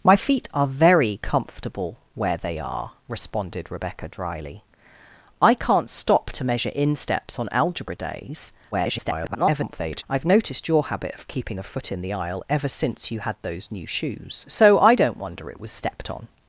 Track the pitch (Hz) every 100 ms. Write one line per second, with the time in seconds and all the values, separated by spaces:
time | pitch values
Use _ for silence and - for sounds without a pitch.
0 | 175 196 - 269 - 147 139 135 165 180
1 | 113 101 - 139 - - - - 87 110
2 | _ - 98 87 90 78 65 62 57 _
3 | - 117 - 110 92 90 80 87 90 -
4 | 85 - 90 82 73 101 _ _ _ -
5 | - - _ _ 190 240 - 190 117 -
6 | - 190 - - 127 120 - - 147 147
7 | - 110 - - 113 120 160 175 - 87
8 | 80 80 - 156 - _ _ 98 87 -
9 | - 80 82 - 135 143 - - 82 76
10 | - 135 165 208 - 131 - 160 - 98
11 | - - - - - 95 - - - 90
12 | 92 98 87 92 - 147 135 - 131 -
13 | - 110 - 104 92 85 - 101 - -
14 | 151 101 - - - - 214 208 214 240
15 | 135 - 95 85 82 50 107 - - -
16 | - - - _